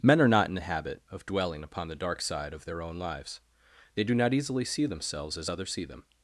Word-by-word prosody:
Men 145 +6 +9
are 140 - +10
not 105 -4 +7
in 95 - -5
the 90 - -3
habit 80 - -4
of - - -12
dwelling 90 -6 -1
upon 85 +3 -7
the 80 - -8
dark - - -3
side 75 +1 -2
of 75 -4 -13
their 85 0 -6
own 85 0 -8
lives: 85 -5 -7 0.5
they 105 - +3
do 120 +3 +2
not 120 +1 +5
easily 135 -2 +1
see 150 - +2
themselves 75 - -4
as 80 +1 -3
others 95 +1 -3
see - - -3
them. - - -16
90 Hz, 250 wpm, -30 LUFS, 80-120 Hz, 0.5 s, are